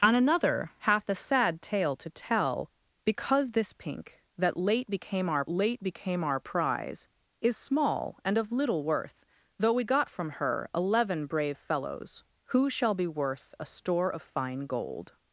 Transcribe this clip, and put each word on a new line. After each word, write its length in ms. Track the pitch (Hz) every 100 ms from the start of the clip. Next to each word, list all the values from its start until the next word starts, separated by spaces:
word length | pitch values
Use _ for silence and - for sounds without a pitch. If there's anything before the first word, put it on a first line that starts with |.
And 120 | 208
another 560 | 240 254 330 165 120 - _
hath 280 | - 208 -
a 60 |
sad 460 | 196 - 269 208 165
tale 340 | - 202 160 131
to 120 | 165
tell 640 | - - 226 143 127 - _ _ _
because 460 | - 214 - 277 262
this 200 | 226 214
pink 500 | - 160 - - - _
that 220 | - 180 -
late 320 | 185 233 247
became 400 | 196 - 190 185
our 160 | 151 139
late 340 | 175 214 240
became 420 | 185 - 190 180
our 160 | 156 135
prize 720 | - 180 151 123 65 - - _ _ _
is 160 | 240 226
small 640 | - 277 269 135 - -
and 140 | 190 208
of 140 | 214
little 320 | 240 285 170
worth, 400 | 147 143 - _ _ _ _ -
though 140 | 220
we 100 | 247
got 260 | 220 277 294
from 300 | - 160 -
her 320 | 139 - -
eleven 540 | 175 185 226 214 165 147
brave 320 | 156 147 143
fellows 640 | _ 147 139 143 - - _ _ -
who 220 | 254 269
shall 240 | - 233
be 140 | 185 175
worth 480 | 151 139 135 - -
a 80 | 156
store 440 | - - 175 180
of 120 | 160
fine 460 | - 147 131 131 139
gold." 460 | 123 76 65 90 _ _